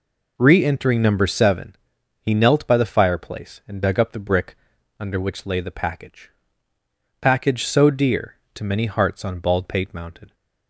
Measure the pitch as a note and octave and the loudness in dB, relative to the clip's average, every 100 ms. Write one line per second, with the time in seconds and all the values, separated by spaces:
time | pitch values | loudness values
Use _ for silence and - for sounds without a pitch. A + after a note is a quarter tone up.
0 | _ _ _ _ B2+ F3+ C#3+ C#3+ C3 A#2 | _ _ _ _ 4 6 2 0 0 2
1 | A2 G2+ G2 - G#2+ F#2 F#2 _ _ _ | 2 2 0 4 2 2 -8 _ _ _
2 | _ _ - G#2+ A2+ D3 - A#2+ A#2 - | _ _ -2 2 4 2 2 0 2 2
3 | F#2+ F2 - - - - - G2 F#2+ G2 | 2 0 -6 -14 -14 -20 -14 -4 -2 0
4 | A2+ A2+ G2+ F#2 - _ _ _ _ _ | -2 -4 -2 -2 -2 _ _ _ _ _
5 | G2+ F#2+ F#2+ - G2 F#2 F2+ - F2 F2 | -8 -4 -6 -8 -6 -6 -6 -6 -8 -8
6 | - _ - _ _ _ _ _ _ _ | -20 _ -20 _ _ _ _ _ _ _
7 | _ _ C#3 C3 C#3+ B2 - - D3 C3+ | _ _ 0 0 -2 -4 -2 2 2 2
8 | C#3 G#2 - _ _ - G#2 G2+ A2+ G#2 | -2 -2 -6 _ _ -10 -4 -4 -4 0
9 | F#2+ - G2+ F2+ E2+ F2+ F#2+ G2 F#2+ E2+ | -2 -2 -10 -4 -2 -2 -2 -6 -6 -10
10 | E2 - - _ _ _ | -14 -16 -20 _ _ _